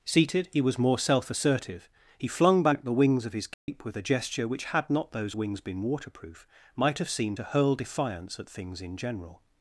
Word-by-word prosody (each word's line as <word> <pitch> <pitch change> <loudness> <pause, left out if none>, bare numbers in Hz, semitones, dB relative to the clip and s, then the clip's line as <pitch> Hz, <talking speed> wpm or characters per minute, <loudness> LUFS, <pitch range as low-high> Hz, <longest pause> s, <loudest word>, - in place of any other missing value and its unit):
Seated, 180 +1 +3
he 150 - +2
was 130 -1 +1
more 125 +1 +4
self 130 +1 +2
assertive. 130 - 0 0.3
He - - -4
flung 185 +2 +6
back 150 -3 +3
the 120 -2 -2
wings 130 -1 +4
of 115 - -7
his 105 -3 -4
cape - - -13
with - - -8
a 105 - -5
gesture 120 +2 -1
which 130 +4 -5
had 155 -2 0
not 150 +2 0
those 105 -2 -5
wings 105 -3 -4
been 95 -1 -7
waterproof 110 - -7 0.3
might 140 +4 +2
have 175 -2 -3
seemed 105 -4 -2
to - - -7
hurl 140 -1 +3
defiance 115 - -5
at - - -12
things 90 -3 -11
in 90 0 -10
general. 90 -6 -8
125 Hz, 210 wpm, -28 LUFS, 105-145 Hz, 0.3 s, flung